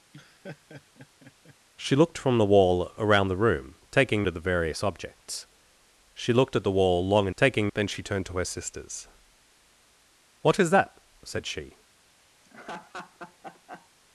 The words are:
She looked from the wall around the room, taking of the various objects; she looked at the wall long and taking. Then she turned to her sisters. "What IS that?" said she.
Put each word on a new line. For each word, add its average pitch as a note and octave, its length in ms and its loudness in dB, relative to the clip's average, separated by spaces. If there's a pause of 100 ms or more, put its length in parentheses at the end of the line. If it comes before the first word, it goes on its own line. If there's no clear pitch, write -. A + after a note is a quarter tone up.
(1800)
She - 140 2
looked D#3+ 220 4
from B2 200 2
the G2+ 140 4
wall F2+ 460 4
around G2+ 320 2
the F2+ 80 -2
room, D#2+ 380 -2 (140)
taking A2+ 380 0
of E2+ 80 -2
the F2 140 -6
various E2+ 340 -2
objects; - 640 -10 (680)
she - 180 -6
looked B2+ 240 2
at A2 80 0
the G2+ 80 0
wall F#2 380 2
long G2+ 180 4
and F2+ 80 -4
taking. A2 400 0
Then G#2 140 -2
she - 160 -10
turned G2 220 -6
to F2 120 -8
her F2 60 -4
sisters. - 640 -12 (1300)
"What D#3+ 180 2
IS E3+ 100 2
that?" F3+ 320 0 (220)
said - 240 -10
she. - 300 -14 (2250)